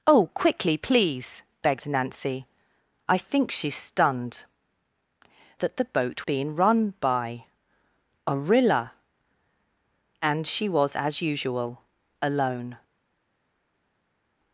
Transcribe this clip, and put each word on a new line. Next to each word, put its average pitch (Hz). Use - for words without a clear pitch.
"Oh, 247
quickly, -
please!" 170
begged 143
Nancy. 131
"I 185
think -
she's -
stunned." 127
That -
the 254
boat -
being 147
run 208
by 120
Orilla! 143
And 156
she -
was, 143
as 147
usual, 123
alone. 127